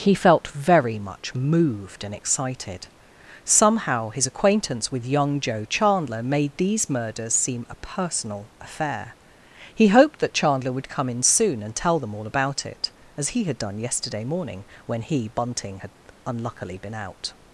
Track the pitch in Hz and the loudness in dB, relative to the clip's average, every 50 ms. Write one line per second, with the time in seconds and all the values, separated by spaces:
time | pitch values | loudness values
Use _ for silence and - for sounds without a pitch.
0 | - 202 190 - - 190 160 - - - - 143 139 185 175 160 127 117 110 107 | 6 4 4 6 8 6 6 6 4 -4 -10 -4 4 6 6 6 6 2 -4 -6
1 | 101 98 90 - - - - 131 131 143 160 165 170 147 113 101 98 92 - - | -8 -10 -12 -12 -14 -8 -6 -2 0 2 4 4 4 2 0 -4 -10 -14 -14 -12
2 | - 101 104 - - - - - 135 127 127 - - 110 90 - - - _ - | -10 -10 -10 -8 -4 -4 -2 -2 -2 -6 -6 -8 -10 -12 -12 -12 -14 -18 _ -20
3 | - - - - - - - - _ - - - 220 214 226 220 - - 131 117 | -20 -20 -20 -20 -20 -20 -20 -14 _ 2 4 6 6 6 4 2 0 -2 -2 -2
4 | 113 107 107 135 131 131 - - - 202 202 214 - - 135 113 - - 135 127 | -2 -4 -2 -2 -4 -4 -2 2 4 4 4 4 0 -2 -4 -6 -4 -4 -4 -4
5 | 117 127 139 143 143 143 143 143 131 131 113 107 107 - - - 220 208 196 190 | -2 0 2 2 2 2 0 0 -2 -2 -4 -4 -4 -4 -2 2 4 4 4 2
6 | 156 120 113 113 117 127 143 147 147 143 - - 185 196 214 214 - - 143 123 | 0 -4 -6 -4 -2 0 0 0 0 -2 0 0 0 0 2 0 -2 -2 -2 -2
7 | 117 110 113 - 113 113 - - - - 123 120 117 - - - - - - - | -2 -4 -6 -6 -4 -2 -2 0 0 -2 -4 -6 -8 -12 -14 -16 -14 -8 -4 -4
8 | 185 160 - - - 110 104 101 104 - _ _ - - - - 156 147 127 104 | -4 -2 -4 -6 -6 -6 -8 -8 -10 -14 _ _ -18 -18 -6 -4 -4 -4 -2 -6
9 | 98 117 - _ - - - _ - - - - - - - - 220 202 190 247 | -8 -12 -16 _ -20 -20 -20 _ -20 -20 -20 -20 -20 -18 2 4 6 8 10 8
10 | 294 302 - - 156 - - - - 156 139 131 123 131 127 135 135 - - - | 8 8 4 -4 -4 -2 0 2 2 2 2 2 0 -2 -4 -4 -6 -6 -4 -4
11 | 135 127 120 120 127 - - - 226 202 143 110 101 110 110 - - 175 170 160 | -2 -2 -2 2 2 4 4 4 4 2 0 -2 -4 -6 -8 -2 0 2 2 2
12 | 127 107 104 104 110 107 - 139 135 139 135 - - 110 - - - - - - | 0 -4 -8 -8 -8 -4 -2 0 0 0 -2 -4 -8 -10 -8 -8 -10 -10 -10 -20
13 | - - - - 143 - - 247 214 165 123 - 117 101 98 107 113 123 - - | -20 -14 -8 -6 -6 -2 -2 -2 -2 -2 -2 -4 -4 -6 -4 -6 -4 -4 -4 -4
14 | - 123 - 104 113 127 156 185 170 113 95 92 98 - - - - - 117 117 | -4 -4 -6 -6 -4 -4 -4 -4 -4 -6 -8 -12 -14 -16 -20 -16 -8 -6 -4 -4
15 | 110 - 160 135 113 107 - - 120 123 120 - - 98 98 92 - 110 - _ | -2 0 0 0 0 -2 -4 -4 -4 -2 -4 -6 -8 -8 -12 -12 -14 -16 -16 _
16 | - - - - - 135 120 117 117 120 - - 107 92 90 92 - 101 113 107 | -20 -20 -20 -12 -8 -6 -6 -4 -6 -6 -8 -8 -12 -10 -10 -10 -10 -10 -10 -10
17 | 104 92 - _ - - - - - - | -10 -12 -12 _ -12 -12 -12 -14 -20 -20